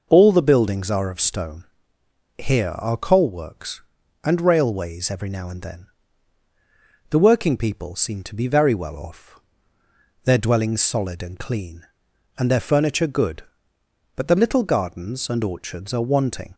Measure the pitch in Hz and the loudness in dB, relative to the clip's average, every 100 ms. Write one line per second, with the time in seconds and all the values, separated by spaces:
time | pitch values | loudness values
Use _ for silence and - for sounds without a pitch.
0 | _ 165 208 180 143 131 104 98 95 101 | _ 8 8 6 4 4 4 -2 -2 -2
1 | 95 90 - 101 80 78 - _ _ _ | -2 -4 -6 -4 -8 -12 -20 _ _ _
2 | _ _ _ - - 131 92 80 113 117 | _ _ _ -6 0 0 0 -4 -6 -6
3 | - 190 143 90 78 - - - _ _ | 2 4 4 -2 -12 -14 -14 -16 _ _
4 | _ _ 147 175 175 165 127 98 85 85 | _ _ -2 2 4 4 2 -2 -6 -8
5 | 90 95 98 95 90 90 87 87 92 _ | -8 -6 -6 -6 -8 -10 -12 -14 -20 _
6 | _ _ _ _ _ _ _ _ _ _ | _ _ _ _ _ _ _ _ _ _
7 | _ 156 202 226 170 127 110 - 82 92 | _ 4 6 6 2 0 -2 -4 -12 -8
8 | - 101 92 104 123 147 151 104 80 73 | -8 -8 -10 -6 0 2 2 0 -4 -10
9 | 80 - _ _ _ _ _ _ _ _ | -14 -16 _ _ _ _ _ _ _ _
10 | _ _ - 123 107 117 110 113 - 117 | _ _ 2 2 2 0 0 -2 -2 -4
11 | 95 87 87 92 - 117 90 82 - _ | -4 -8 -10 -10 -6 -6 -6 -16 -20 _
12 | _ _ _ - 123 123 - 147 151 - | _ _ _ -2 0 0 2 2 2 0
13 | 160 139 98 76 - _ _ _ _ _ | -2 0 -2 -4 -18 _ _ _ _ _
14 | _ - 143 175 226 262 202 123 90 - | _ -10 0 2 4 2 0 0 -2 -8
15 | 90 127 - 120 107 87 - 87 95 120 | -10 -8 -4 -2 -2 -4 -10 -12 -6 -4
16 | 120 139 131 - - | 0 0 0 -4 -12